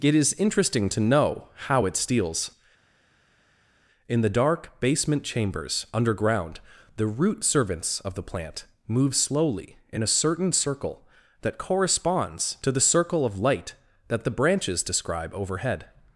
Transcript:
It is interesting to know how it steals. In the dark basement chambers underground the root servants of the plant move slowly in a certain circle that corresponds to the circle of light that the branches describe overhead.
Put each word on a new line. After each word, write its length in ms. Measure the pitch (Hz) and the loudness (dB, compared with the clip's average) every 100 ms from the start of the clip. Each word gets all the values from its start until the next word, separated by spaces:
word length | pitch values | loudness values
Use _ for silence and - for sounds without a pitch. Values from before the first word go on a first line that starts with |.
It 140 | 143 | 6
is 180 | 151 143 | 4 4
interesting 560 | - 208 - - 123 98 | 2 0 2 0 0 0
to 100 | - | 0
know 480 | 110 143 107 67 - | 4 4 4 -2 -12
how 320 | - - 131 | -16 0 2
it 100 | 95 | 2
steals. 600 | - - 123 87 82 - _ _ _ _ _ _ _ _ _ _ _ _ _ _ _ - | -2 0 0 0 -4 -8 _ _ _ _ _ _ _ _ _ _ _ _ _ _ _ -2
In 140 | 117 | 2
the 80 | 110 | 2
dark 500 | 110 143 165 - _ | 4 2 0 -6 _
basement 440 | 123 147 - 143 | 0 2 0 -2
chambers 640 | - 120 101 87 71 - - | -2 -2 -2 -2 -6 -6 -4
underground 680 | 117 117 104 107 110 82 - - - - - | 0 2 2 2 2 -2 -10 -20 -20 -16 -4
the 100 | 110 | -2
root 380 | 107 190 - | 2 0 2
servants 560 | - 147 104 85 - - | 0 2 0 -2 -4 -6
of 140 | 98 | -6
the 80 | 92 | -8
plant 420 | 87 95 78 - - _ - | -8 -8 -8 -12 -16 _ -2
move 260 | 117 139 | 2 2
slowly 600 | - - 139 160 95 - - _ | 2 0 0 0 -2 -10 -20 _
in 100 | 110 | -4
a 120 | 110 | 0
certain 400 | - 156 165 185 | 2 0 0 0
circle 520 | - 143 139 82 - - - _ _ | 0 -2 -4 -6 -8 -20 -20 _ _
that 160 | 113 - | -6 -6
corresponds 1000 | - 185 185 - 165 180 92 80 - - | -2 0 2 0 0 0 -2 -4 -8 -2
to 100 | - | -2
the 80 | 131 | 2
circle 460 | - 165 170 170 123 | 4 2 2 0 0
of 140 | 98 | 0
light 340 | 120 110 - - _ _ _ | 0 0 -4 -18 _ _ _
that 160 | 113 | -4
the 60 | 131 | -2
branches 520 | 110 147 190 - 87 | 0 2 2 0 -4
describe 520 | - - - 85 82 | -2 -4 -4 -6 -6
overhead. 560 | 95 95 92 127 90 - - - | -6 -6 -4 -4 -4 -8 -20 -20